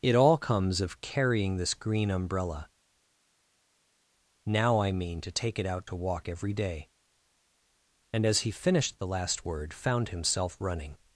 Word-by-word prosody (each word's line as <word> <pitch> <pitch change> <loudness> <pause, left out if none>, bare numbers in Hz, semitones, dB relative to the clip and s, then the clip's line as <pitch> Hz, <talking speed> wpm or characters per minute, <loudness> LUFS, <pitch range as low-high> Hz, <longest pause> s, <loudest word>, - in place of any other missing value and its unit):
'It 125 -1 +4
all 145 +6 +9
comes 100 -8 +1
of 95 -3 -5
carrying 110 -8 +1
this 90 -1 +1
green 110 -1 -1
umbrella; 90 -4 -3 1.8
now 110 +1 +4
I 100 -1 +1
mean 85 -3 -4
to - - -9
take 110 +5 -2
it - - 0
out 90 0 -4
to 90 - -8
walk 90 -1 -4
every 95 +4 -4
day.' 95 -8 -4 1.2
And 110 -1 +1
as 110 -1 +5
he 115 - -2
finished 170 - +1
the 95 - -5
last 90 -1 -1
word, 80 -2 -6
found 120 -3 0
himself 90 +1 0
running. 85 -6 -5
95 Hz, 155 wpm, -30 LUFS, 90-110 Hz, 1.8 s, all